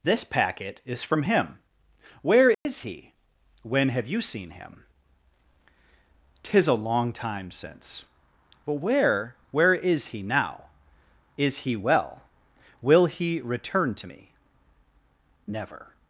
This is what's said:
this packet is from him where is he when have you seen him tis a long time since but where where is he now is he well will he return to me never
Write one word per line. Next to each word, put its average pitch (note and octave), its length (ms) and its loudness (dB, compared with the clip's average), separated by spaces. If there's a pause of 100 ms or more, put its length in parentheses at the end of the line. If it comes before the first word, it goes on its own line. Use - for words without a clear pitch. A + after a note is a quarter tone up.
this G#3+ 200 0
packet G2 600 -4
is B2 180 -8
from D3+ 200 0
him D3 360 -2 (640)
where A#3+ 280 6
is - 300 -4
he E2+ 300 -12 (520)
when C3 280 2
have A#2+ 160 -2
you G3+ 160 -4
seen F#2 300 -10
him E2 240 -18 (1700)
tis F#3+ 240 4
a C#3+ 80 4
long A#2 380 -2
time G2+ 400 -8
since - 540 -12 (600)
but D3 100 -4
where C#3 600 0 (160)
where F3 240 6
is F3 320 0
he G#2+ 140 -8
now G2+ 420 -2 (760)
is C#3+ 220 0
he B2 160 -2
well G2+ 480 0 (580)
will E3 260 6
he E3+ 340 -4
return B2 540 -2
to - 120 -14
me - 280 -18 (1120)
never - 480 -10 (160)